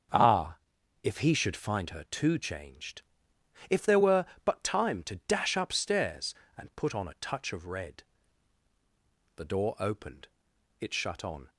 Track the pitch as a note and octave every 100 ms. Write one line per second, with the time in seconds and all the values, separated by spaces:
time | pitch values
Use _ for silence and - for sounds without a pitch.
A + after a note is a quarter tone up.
0 | _ - A#2+ G2+ D#2+ - _ _ _ _
1 | - - D3+ D#3 G#2 - - G#2 E2+ D#2+
2 | - - D3+ E3+ - D2+ D2 C2 - -
3 | _ _ _ _ _ - - F#3 - G3+
4 | G3 F#3 F3+ - - - - F#3+ A3 G2+
5 | - F#2 - G3+ - F#3+ F3+ - - G3+
6 | G#2+ D2 - - _ - - - D3+ A2
7 | F2+ - - C3+ - F#2 F2 F#2 E2+ -
8 | _ _ _ _ _ _ _ _ _ _
9 | _ _ _ - D#2+ G2 G#2 - G2 G#2+
10 | - C#2 - _ _ _ _ _ G#2+ -
11 | G2+ F#2+ G2 D2+ C2